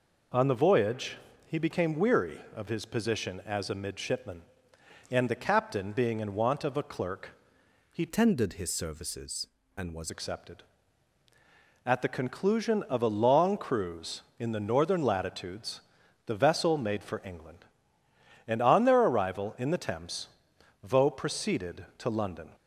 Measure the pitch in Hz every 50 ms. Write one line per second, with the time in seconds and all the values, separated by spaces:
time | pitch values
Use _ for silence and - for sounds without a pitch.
0 | _ _ _ _ _ _ - 123 131 139 131 110 147 180 202 135 101 104 123 127
1 | - - - - - - - _ - - 160 160 160 160 - - 170 160 156 147
2 | 190 240 247 135 92 80 71 - - - - 110 104 95 117 107 - - - 120
3 | 98 113 110 - - 104 92 95 - 107 104 104 98 - 104 98 98 101 95 -
4 | - - 131 - - 104 90 85 82 _ _ _ _ _ _ _ _ - - -
5 | - - 123 127 123 117 113 - - - 196 220 220 - - 104 92 101 104 127
6 | 123 117 113 110 110 104 98 101 113 120 143 143 - 147 123 147 139 - - -
7 | 101 87 95 - - - - _ _ _ _ _ _ _ _ _ _ _ _ -
8 | 165 160 - 208 226 233 190 123 110 87 - - 92 - - - 90 80 78 80
9 | 78 - - - 69 69 - - - _ _ _ _ _ _ 101 92 87 80 80
10 | 82 - - - - - 87 - - - 85 - - _ _ _ _ _ _ _
11 | _ _ _ _ _ _ _ _ _ _ _ _ _ _ _ _ _ 120 127 -
12 | - 131 - - 127 127 - - - 196 220 226 208 233 214 208 - - 131 120
13 | 117 113 104 104 117 123 135 151 175 190 208 202 - - 139 110 95 87 85 82
14 | 82 - - - - _ _ _ 120 117 113 107 104 101 117 139 160 160 196 175
15 | 147 113 98 92 92 92 - - - 90 90 110 - - - - _ _ _ _
16 | _ _ _ _ _ - 113 98 135 147 160 - - 170 160 151 120 104 104 101
17 | - - 110 110 - 98 90 82 80 82 82 90 - _ _ _ _ _ _ _
18 | _ _ _ _ _ - - - _ - 113 113 120 123 151 190 240 262 262 247
19 | 233 180 123 107 95 92 92 101 101 107 - - 127 135 175 175 - - 90 80
20 | 87 85 - - - - _ _ _ _ _ _ - _ _ _ - 95 127 131
21 | 135 151 151 - - 151 - - - 220 185 120 92 87 82 - - - _ -
22 | - 123 110 110 107 95 87 80 80 - - _ _